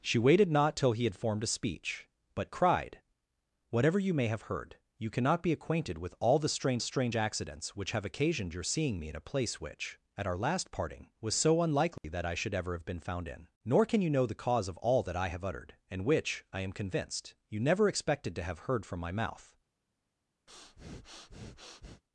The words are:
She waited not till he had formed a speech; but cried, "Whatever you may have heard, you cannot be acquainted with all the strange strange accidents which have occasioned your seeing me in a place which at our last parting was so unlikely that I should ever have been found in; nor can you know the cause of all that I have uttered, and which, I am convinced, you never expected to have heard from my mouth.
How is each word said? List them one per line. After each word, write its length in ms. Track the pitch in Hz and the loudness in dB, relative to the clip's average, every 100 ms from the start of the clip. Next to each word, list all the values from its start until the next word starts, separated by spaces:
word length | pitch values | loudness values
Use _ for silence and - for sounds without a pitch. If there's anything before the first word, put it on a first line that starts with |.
She 140 | - 123 | 2 4
waited 320 | 120 180 190 | 8 8 6
not 260 | 147 151 | 6 4
till 180 | - 135 | 4 2
he 100 | 113 | 4
had 120 | 117 | 0
formed 280 | - 117 107 | 0 -2 0
a 40 | 110 | -2
speech; 600 | - 101 80 - - - _ _ | -2 -2 -4 -6 -8 -14 _ _
but 160 | - 95 | -6 -6
cried, 540 | - 180 113 64 - _ _ _ _ _ _ _ | 2 4 4 -2 -14 _ _ _ _ _ _ _
"Whatever 300 | 117 143 196 | 2 4 4
you 160 | 190 | 2
may 140 | 156 117 | 2 2
have 200 | 110 - | -2 -4
heard, 280 | 90 - - _ _ | -6 -6 -18 _ _
you 140 | 110 | -4
cannot 320 | 123 127 170 | 2 2 2
be 80 | 180 | 2
acquainted 480 | 147 - 165 - 80 | -2 0 -2 -2 -6
with 160 | 87 - | -6 0
all 200 | 110 151 | 4 4
the 100 | 151 | 2
strange 340 | - 143 123 | 0 0 0
strange 340 | - 139 123 | 0 0 0
accidents 640 | 113 107 - 85 73 - 101 | 2 0 -2 -6 -8 -10 -6
which 140 | 95 | -4
have 160 | 110 98 | -4 -4
occasioned 480 | - 151 147 90 | -2 0 0 -4
your 80 | 87 | -4
seeing 360 | - - 151 92 | -4 -2 -2 -2
me 120 | 78 | -6
in 60 | 78 | -10
a 140 | - | -6
place 300 | 139 117 - | -4 -2 -4
which 380 | 76 - - - _ - | -10 -8 -12 -12 _ -6
at 100 | 98 | -4
our 120 | 90 | 0
last 320 | 123 185 - | 0 -2 -4
parting 400 | - 80 - - _ | -4 -6 -6 -18 _
was 140 | 110 | -4
so 260 | - 160 165 | 2 4 4
unlikely 480 | 170 139 170 - - | 4 2 2 -2 -6
that 160 | 87 | -4
I 100 | 85 | -2
should 200 | 85 110 | -2 -2
ever 180 | 95 87 | -2 -2
have 140 | 85 - | -4 -4
been 140 | 90 | -6
found 280 | - 87 82 | -4 -6 -6
in; 200 | 62 80 _ | -12 -18 _
nor 220 | 107 151 | 2 4
can 160 | 226 220 | 4 2
you 80 | 175 | 4
know 160 | 135 | 2
the 100 | 123 | 2
cause 340 | 104 - 120 92 | 0 0 2 0
of 100 | 85 | -2
all 240 | 117 131 | 2 2
that 140 | 92 87 | 2 -2
I 120 | 92 | -2
have 160 | 85 | -2
uttered, 300 | 95 67 - - _ | -6 -6 -12 -20 _
and 160 | 95 101 | -4 2
which, 400 | 151 - - _ | 2 0 -8 _
I 100 | 95 | -6
am 120 | 95 | -6
convinced, 640 | - 98 156 - - - _ _ | -6 -4 -4 -4 -10 -10 _ _
you 100 | 104 | -2
never 260 | 131 185 208 | 2 4 2
expected 480 | - - 147 110 90 | 2 -2 -2 -4 -6
to 60 | |
have 180 | 87 82 | -6 -6
heard 260 | - 123 - | -2 -2 -2
from 140 | 90 | -6
my 120 | 85 | -4
mouth. 420 | 98 87 - - _ _ _ _ _ _ _ _ _ _ - - - - - - - - - - - - - - - _ | -2 -4 -6 -20 _ _ _ _ _ _ _ _ _ _ -20 -20 -18 -14 -14 -16 -20 -18 -14 -14 -14 -20 -16 -16 -18 _